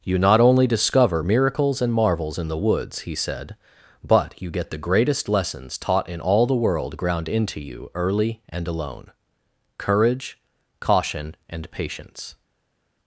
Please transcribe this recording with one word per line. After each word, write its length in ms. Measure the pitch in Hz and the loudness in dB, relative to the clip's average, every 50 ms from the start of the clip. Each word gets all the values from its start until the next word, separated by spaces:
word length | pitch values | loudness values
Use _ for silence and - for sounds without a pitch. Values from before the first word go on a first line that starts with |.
| _ | _
'You 140 | 87 92 | 0 0
not 240 | 90 92 98 107 113 | 4 6 6 6 8
only 240 | 120 127 127 131 131 | 6 6 6 6 4
discover 560 | 120 113 104 - - - 131 127 101 87 80 | 2 2 0 0 2 4 4 4 4 2 -2
miracles 600 | 78 90 107 123 135 135 - - 143 139 135 - | 0 2 2 2 2 0 0 0 -2 0 0 0
and 100 | 127 120 | -2 0
marvels 480 | 117 113 110 101 87 80 80 78 78 90 | 2 2 2 2 2 0 -2 -6 -4 -4
in 80 | 85 | -4
the 100 | 78 80 | -4 -2
woods,' 420 | 80 95 110 98 71 58 - - - | 0 2 2 2 0 -2 -6 -10 -10
he 160 | - - 78 | -8 -8 -6
said, 400 | - - - 69 64 69 78 - _ _ _ _ _ - _ _ _ | -6 -6 -6 -6 -8 -10 -12 -14 _ _ _ _ _ -20 _ _ _
'but 400 | - - 110 104 78 78 - - | 0 4 4 4 4 0 -10 -10
you 80 | 92 85 | -10 -6
get 200 | 76 87 85 - | -4 -4 -4 -4
the 80 | - | -8
greatest 500 | 80 78 87 90 107 123 135 139 - - | -8 -2 2 2 4 4 2 0 -2 -2
lessons 500 | - 104 101 90 - - 67 65 64 - | 0 0 0 0 -2 -8 -10 -12 -12 -12
taught 300 | - - - 92 95 - | -8 -2 0 0 0 0
in 140 | - 87 82 | -4 -8 -4
all 240 | - 90 98 107 120 | 0 2 4 4 4
the 100 | 123 135 | 2 2
world 400 | 120 117 101 87 78 65 69 69 | 0 2 0 0 0 -2 -6 -6
ground 320 | - 90 87 87 82 82 | -4 -2 -2 -2 -2 -2
into 320 | 78 98 113 110 98 - 80 | -2 -2 -2 -2 -2 -4 -8
you 320 | 71 69 62 57 58 - _ | -10 -10 -10 -12 -14 -10 _
early 480 | 87 90 92 101 104 107 113 110 _ _ | -2 0 0 2 2 0 0 -2 _ _
and 180 | _ - 87 85 | _ -8 -6 -4
alone 460 | 87 82 80 76 69 60 53 - - _ _ _ _ _ _ _ _ _ _ _ _ _ | -4 -4 -4 -4 -6 -8 -12 -14 -20 _ _ _ _ _ _ _ _ _ _ _ _ _
courage, 600 | - - - 101 104 110 120 127 135 - - - _ _ _ _ _ _ _ _ _ | -6 0 2 4 4 4 4 2 0 -6 -14 -16 _ _ _ _ _ _ _ _ _
caution, 560 | - - 104 92 90 - - 76 73 78 - _ _ - | 2 4 4 4 2 0 -6 -6 -8 -8 -10 _ _ -10
and 200 | 85 82 80 - | -8 -8 -8 -8
patience.' 640 | - - 85 - - - - - _ - - - - _ _ _ _ _ _ _ _ _ _ _ _ _ _ | -6 -6 -6 -6 -6 -10 -14 -16 _ -16 -16 -16 -18 _ _ _ _ _ _ _ _ _ _ _ _ _ _